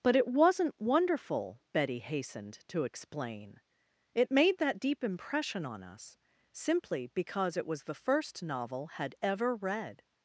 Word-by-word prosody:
"But 250 0 +6
it 255 -3 +6
wasn't 325 +5 +5
wonderful," 275 - +1
Betty 135 -6 +1
hastened 120 -7 -7
to - - -1
explain. 105 -4 -8 0.5
"It 245 +2 +3
made 340 +8 +7
that 275 - 0
deep 275 +4 -1
impression 210 - -2
on 110 -8 -8
us 90 +3 -16 0.3
simply 315 - -1
because 185 +3 -2
it - - -1
was 155 -3 -5
the 155 - -6
first 270 - 0
novel 130 -2 -5
had 140 -5 -6
ever 235 +6 +1
read. 205 +1 -5
195 Hz, 145 wpm, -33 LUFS, -, 0.5 s, made